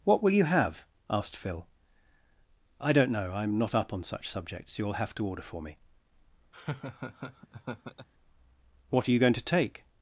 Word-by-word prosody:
What 210 - +5
will 195 -1 +6
you 200 -2 +6
have?' 160 - +2 0.3
asked - - -2
Phil. 85 -3 -8 1.2
I 150 +1 +4
don't 135 -3 +6
know. 100 -6 -2
I'm 105 +2 -1
not 115 -1 0
up 110 - +1
on 95 -3 -5
such - - -6
subjects. - - -8
You'll 105 -1 -2
have 105 -1 -4
to 105 - -3
order 95 -1 -8
for 85 - -11
me. 75 -1 -13 3.1
What 125 0 +2
are - - +3
you 120 - +6
going 125 -1 +7
to - - -4
take?" - - 0
110 Hz, 160 wpm, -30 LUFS, 95-130 Hz, 3.1 s, going